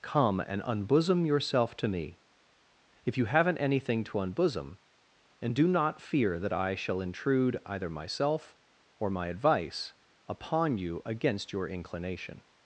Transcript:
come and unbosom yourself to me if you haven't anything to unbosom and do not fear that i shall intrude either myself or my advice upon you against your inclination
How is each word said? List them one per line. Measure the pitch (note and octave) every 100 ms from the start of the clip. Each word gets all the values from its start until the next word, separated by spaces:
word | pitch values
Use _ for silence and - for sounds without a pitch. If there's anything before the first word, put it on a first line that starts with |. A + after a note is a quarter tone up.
come | - D3+ A#2+ F#2+
and | - G2
unbosom | - G#2 G2 C#3+ E3 F3+
yourself | D#3+ D3 - C3 A#2 -
to | A2
me | F#2 D2+ - _ _ _ _ _ _ _ _
if | - C3
you |
haven't | G#2+ D3+ E3+ D#3+
anything | C#3 C#3 - A2+
to | G#2+ G#2
unbosom | F#2 G2 F3 G#2 C#2 F2+ _ _ _ _ _ _
and | A#2+
do | B2 E3+
not | F3+ D3+ -
fear | - D#3 G#2 E2+
that | G2
i | F2+ F#2+
shall | F#2+ - F#2
intrude | F#2 F2+ C#3 C3 B2+ A#2
either | - G2 F2+
myself | D#2+ D#2+ - C#3+ D#3 - _ _ _ _ _
or | G#2
my | F#2 F2
advice | F2 C#3+ C3 E2 - - _ _ _ -
upon | - - D#3+ D#3+ A2
you | F2 E2+
against | A2 A2+ D3 G2+ -
your | G2+ E2+
inclination | F#2 E2+ F2 F2+ F2+ - - _ _